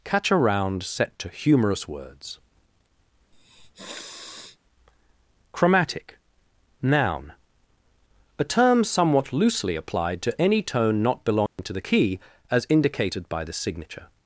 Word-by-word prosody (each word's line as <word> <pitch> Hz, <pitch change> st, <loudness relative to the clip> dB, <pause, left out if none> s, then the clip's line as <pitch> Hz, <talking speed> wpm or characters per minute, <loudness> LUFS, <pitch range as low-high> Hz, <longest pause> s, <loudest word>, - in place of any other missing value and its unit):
Catch 200 Hz, 0 st, 0 dB
a -, -, +6 dB
round 100 Hz, -, +1 dB
set 95 Hz, -, -3 dB
to -, -, -8 dB
humorous 115 Hz, -10 st, +1 dB
words. 70 Hz, -1 st, -13 dB, 3.1 s
Chromatic 175 Hz, -1 st, +1 dB, 0.6 s
(noun) 130 Hz, -, 0 dB, 1.1 s
a 150 Hz, -, 0 dB
term 240 Hz, +9 st, +4 dB
somewhat 160 Hz, -10 st, +1 dB
loosely 195 Hz, -, +1 dB
applied 85 Hz, +2 st, -5 dB
to 120 Hz, +6 st, -2 dB
any 210 Hz, +4 st, +3 dB
tone 110 Hz, -4 st, 0 dB
not 125 Hz, +2 st, -1 dB
belonging 105 Hz, -2 st, -1 dB
to -, -, -9 dB
the -, -, -7 dB
key 95 Hz, -1 st, +1 dB, 0.3 s
as 125 Hz, -1 st, +1 dB
indicated 140 Hz, -, 0 dB
by 80 Hz, -1 st, -5 dB
the 80 Hz, -, -12 dB
signature. -, -, -8 dB
120 Hz, 115 wpm, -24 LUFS, -, 3.1 s, a